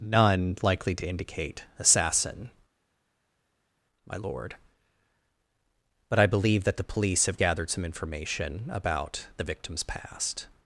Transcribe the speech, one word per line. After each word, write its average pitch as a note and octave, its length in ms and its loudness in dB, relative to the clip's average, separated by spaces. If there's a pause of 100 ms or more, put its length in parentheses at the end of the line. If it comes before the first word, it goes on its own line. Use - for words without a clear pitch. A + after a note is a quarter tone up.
'None G#2 600 4
likely F#2+ 320 2
to - 120 -6
indicate E2 560 -8 (140)
assassin, - 720 2 (1600)
my - 60 -8
lord. C#2 400 -8 (1500)
But A2 100 2
I G#2 80 8
believe G2+ 380 4
that - 140 2
the G2+ 60 -4
police G2 420 0
have F#2 120 -4
gathered E2+ 360 0
some F#2+ 120 -4
information D#2+ 880 -6
about D#2+ 560 -4 (100)
the - 60 -4
victim's E2 400 -6
past.' - 640 -8 (180)